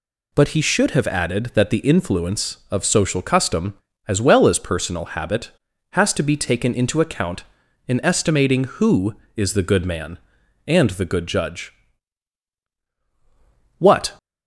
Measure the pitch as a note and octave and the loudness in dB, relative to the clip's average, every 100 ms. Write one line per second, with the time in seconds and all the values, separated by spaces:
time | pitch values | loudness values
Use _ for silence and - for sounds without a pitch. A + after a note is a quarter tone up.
0 | _ _ _ - C#3+ D#3+ C#3+ - C#4 C#3+ | _ _ _ 2 2 2 -2 0 2 0
1 | - F#2 E2+ G2 B2 - G2+ G#2+ C3 F3 | -2 -4 -2 -4 0 0 2 0 4 2
2 | - F#2 E2+ G#2 - - _ G2+ - A2+ | 2 -2 -2 -4 -6 -12 _ -4 0 2
3 | F#2+ F2+ - F#3 - F2 F#2+ - _ _ | 2 -4 0 0 0 -4 -4 -10 _ _
4 | - F#2+ B2+ A#3+ D#3+ E2+ - F2 - E2+ | -6 0 4 6 6 2 -4 -4 -4 -8
5 | D#2+ - D#2+ A2 - _ _ _ _ F3+ | -8 -8 -6 -6 -6 _ _ _ _ 0
6 | G#3 - D3 D3 - B2 B2 A#2+ B2 D3+ | 0 0 -2 -2 -2 0 0 -2 -2 -2
7 | D#3+ - F2 F2+ - _ _ _ - B2+ | -4 -4 -8 -8 -16 _ _ _ -4 -2
8 | D#3+ - - D3+ C3+ C3 C3 - A3 C3+ | 0 0 0 2 2 0 -2 -2 2 2
9 | G2 - _ - F#2+ G#2 F2 G2 F2+ E2 | 0 -6 _ -4 -2 -2 0 0 0 -6
10 | D#2 - _ _ _ _ - F3 A#2+ F#2 | -10 -14 _ _ _ _ 0 2 2 0
11 | F2+ F2+ E2+ F#2+ D#2+ E2+ - _ _ _ | -4 -4 -2 -4 -4 -10 -18 _ _ _
12 | _ _ _ _ _ _ _ _ _ _ | _ _ _ _ _ _ _ _ _ _
13 | _ _ _ _ _ _ _ _ F3+ - | _ _ _ _ _ _ _ _ 4 4
14 | - - _ _ | 0 -12 _ _